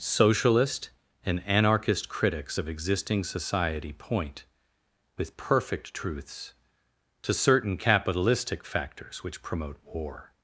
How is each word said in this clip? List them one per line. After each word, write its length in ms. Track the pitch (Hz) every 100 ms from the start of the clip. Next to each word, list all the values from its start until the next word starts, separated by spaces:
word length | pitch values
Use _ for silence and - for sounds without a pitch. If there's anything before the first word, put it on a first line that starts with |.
Socialist 840 | - - 110 110 123 117 139 - - _ _ _
and 200 | - 87
Anarchist 640 | 98 101 107 107 - 101 -
critics 500 | - 107 80 71 -
of 120 | 78
existing 560 | 78 80 98 - 104 92
society 680 | - - 95 82 78 76
point, 540 | 73 - 113 76 - - _ _ _ _ _ _ -
with 180 | 87 -
perfect 580 | - 135 - 95 -
truths, 600 | - 98 71 - - - _ _ _ _ _ _ _
to 120 | -
certain 420 | 104 - 131 107 90
capitalistic 880 | 117 104 - 90 98 123 - 87
factors 600 | - - 69 - - - -
which 160 | -
promote 340 | - 85 73 73
war. 480 | - 80 76 71 - _